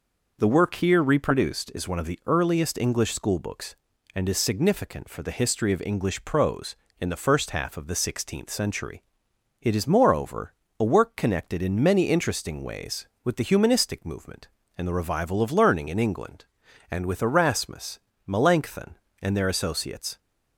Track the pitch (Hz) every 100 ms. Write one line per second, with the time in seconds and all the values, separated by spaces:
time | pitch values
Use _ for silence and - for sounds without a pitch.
0 | _ _ _ _ 107 147 175 - 175 180
1 | 135 143 - 135 80 - - - - 87
2 | 82 90 - 165 175 170 160 - 123 117
3 | 110 - 107 87 - - - - _ _
4 | _ 95 92 92 - 101 180 196 - 76
5 | - - 78 - 120 - 110 92 - 101
6 | 95 - - 156 98 50 - - _ _
7 | 90 85 - 143 - 82 65 - 76 87
8 | - - - 73 - - 104 - 58 -
9 | _ _ _ _ _ _ 123 107 120 208
10 | 233 78 69 55 - _ _ _ 110 180
11 | 226 - 123 87 - 90 92 98 160 202
12 | 160 165 - - 90 73 65 52 - -
13 | - _ 123 120 117 196 226 240 - -
14 | 85 71 - - - _ _ - 90 87
15 | 82 78 82 98 113 175 220 90 76 92
16 | 113 87 58 - _ _ _ - _ 87
17 | 90 92 117 160 160 117 - - - -
18 | _ _ - 98 156 170 - - - -
19 | _ _ 98 101 95 90 90 76 64 50
20 | - - _ _ _